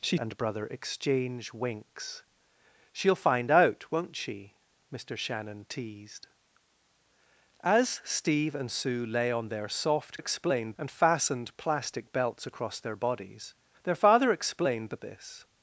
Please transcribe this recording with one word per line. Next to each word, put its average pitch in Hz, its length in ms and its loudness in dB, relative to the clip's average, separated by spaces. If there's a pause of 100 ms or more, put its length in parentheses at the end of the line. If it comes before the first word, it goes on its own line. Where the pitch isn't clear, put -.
She - 160 0
and 117 240 -2
brother 107 300 -2
exchange 127 840 -4
winks. 113 680 -8 (720)
"She'll 190 240 2
find 123 340 2
out, 156 400 6
won't 170 240 -4
she?" 101 380 -10 (400)
Mister 123 240 -10
Shannon 104 520 -8
teased. 104 600 -12 (1400)
As 220 400 4
Steve 151 500 0
and 131 160 -4
Sue 123 340 -2
lay 120 280 0
on 117 160 -2
their 104 200 -6
soft - 520 -2
explained 117 640 -2
and 147 100 -6
fastened 147 680 2
plastic 143 560 -4
belts 127 340 -2
across 117 320 -6
their 110 180 -6
bodies, 107 580 -4 (280)
their 180 120 2
father 233 380 8
explained 120 600 0
the - 120 -10
this. - 460 -14 (200)